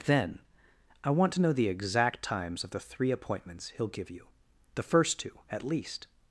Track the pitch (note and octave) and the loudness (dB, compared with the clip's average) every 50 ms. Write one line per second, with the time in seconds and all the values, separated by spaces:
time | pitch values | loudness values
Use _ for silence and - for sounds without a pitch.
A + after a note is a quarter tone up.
0 | - - C#3+ C3+ G2+ E2 - - - _ _ _ _ _ _ _ _ _ - _ | 4 4 4 4 4 0 -4 -12 -16 _ _ _ _ _ _ _ _ _ -20 _
1 | - C#3+ C#3+ E3 F#3+ F#3 - F3+ F3+ E3 D3+ B2+ A#2 G2+ F#2 F#2 G2+ F#2+ F#2 A#2+ | 0 2 4 4 4 4 4 4 2 4 4 4 2 2 0 -2 -4 0 4 4
2 | A#2 A#2+ - - - - A2 G2 F2 F2 F2 F2+ - F#2+ - B2+ - - - - | 4 4 2 -2 -6 -4 -4 -4 -2 -4 -6 -8 -8 -8 -8 -8 -8 -10 -4 -2
3 | C3 B2+ B2+ - - - G#2 F#2 - F2+ E2+ E2+ - - - - A#2 G#2 - G#2 | 0 0 0 -2 -4 -6 -6 -6 -6 -14 -14 -14 -14 -14 -6 -4 -4 -4 -4 -8
4 | F#2 - F2+ - - - _ _ _ _ _ _ _ _ _ - A2+ - - E3 | -10 -10 -12 -16 -16 -20 _ _ _ _ _ _ _ _ _ -8 -2 4 4 4
5 | D#3+ - - - - - - - _ _ A2 G#2+ - C3 E3 D3+ - - - - | 4 4 -2 -6 -6 -12 -12 -14 _ _ -8 -6 -4 -4 -4 -4 -4 -6 -12 -12
6 | - _ _ _ _ _ | -14 _ _ _ _ _